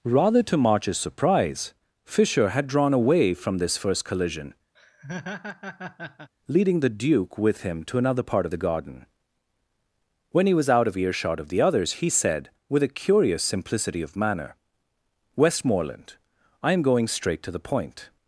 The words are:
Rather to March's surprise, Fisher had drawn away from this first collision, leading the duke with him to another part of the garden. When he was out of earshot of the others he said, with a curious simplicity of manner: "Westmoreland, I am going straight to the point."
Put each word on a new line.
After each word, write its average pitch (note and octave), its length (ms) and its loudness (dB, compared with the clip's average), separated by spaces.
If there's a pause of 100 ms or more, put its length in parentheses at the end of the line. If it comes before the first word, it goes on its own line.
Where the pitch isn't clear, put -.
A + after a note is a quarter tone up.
Rather F3 380 4
to G3 160 0
March's G#2+ 400 2
surprise, C3 760 -2 (300)
Fisher D3 440 2
had C3+ 160 -2
drawn C#3+ 260 0
away B2 440 4
from F#2+ 240 -4
this E2+ 180 -2
first F#2+ 260 -2
collision, D#2+ 520 -6 (1900)
leading F3+ 320 2
the C3 100 2
duke A2 480 0
with G#2+ 240 0
him E2 220 -6
to B2 140 -4
another B2+ 260 0
part F#2+ 220 0
of D#2+ 60 -4
the E2 140 -4
garden. C#2+ 420 -4 (1300)
When F#3 160 2
he F#3+ 60 4
was D3+ 160 2
out A#2+ 180 4
of F#2 80 -4
earshot F#2 420 -2
of D2+ 120 -10
the F#2 100 0
others A#2+ 400 0
he E3+ 100 -2
said, D#2 400 -2 (200)
with C#3+ 120 2
a C#3 140 -2
curious F#3+ 480 2
simplicity F#2+ 580 -4
of D#2 140 -8
manner: G2+ 400 -4 (800)
"Westmoreland, F#2+ 800 0 (500)
I C#3+ 80 2
am F#3 100 2
going B2 280 2
straight - 340 -4
to - 80 -10
the E2+ 160 -10
point." - 420 -6 (200)